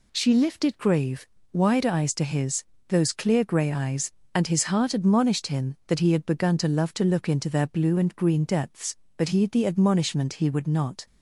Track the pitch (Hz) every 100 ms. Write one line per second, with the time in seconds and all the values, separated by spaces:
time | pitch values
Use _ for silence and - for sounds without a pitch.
0 | _ - 247 233 311 - 294 - 208 165
1 | 131 131 - _ - 175 190 247 247 165
2 | 147 - 143 147 135 - - - - 180
3 | 156 - 208 233 226 165 151 147 135 139
4 | - - - 180 165 160 - 196 247 240
5 | 190 214 247 202 - 139 131 139 - 156
6 | 170 165 - 156 180 170 160 151 160 -
7 | 185 175 - 143 156 147 147 170 160 175
8 | 180 - 175 156 156 175 135 - - -
9 | - - 160 190 208 233 208 180 196 190
10 | 156 147 135 - 151 143 147 156 135 -
11 | - _